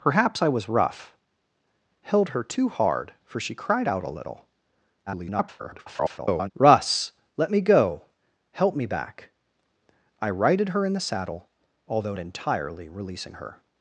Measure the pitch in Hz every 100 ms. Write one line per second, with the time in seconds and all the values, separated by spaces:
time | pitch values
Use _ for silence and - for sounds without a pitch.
0 | 151 160 240 - 160 123 101 113 73 -
1 | - _ _ _ _ _ _ _ _ _
2 | - 208 196 123 117 - 262 - 101 64
3 | 67 _ _ 113 - 117 - 226 214 95
4 | 67 76 - - _ _ _ _ _ _
5 | 98 95 87 101 95 - - - - -
6 | - - 67 85 98 - 143 135 - -
7 | - _ _ - 160 208 196 185 98 76
8 | _ _ _ _ _ - 196 147 113 90
9 | 60 - - _ _ _ _ _ _ _
10 | _ _ 110 92 113 190 202 196 196 196
11 | - 101 90 85 _ _ _ _ - 110
12 | 104 98 87 - - 107 73 85 80 92
13 | 95 90 - - 58 - _ _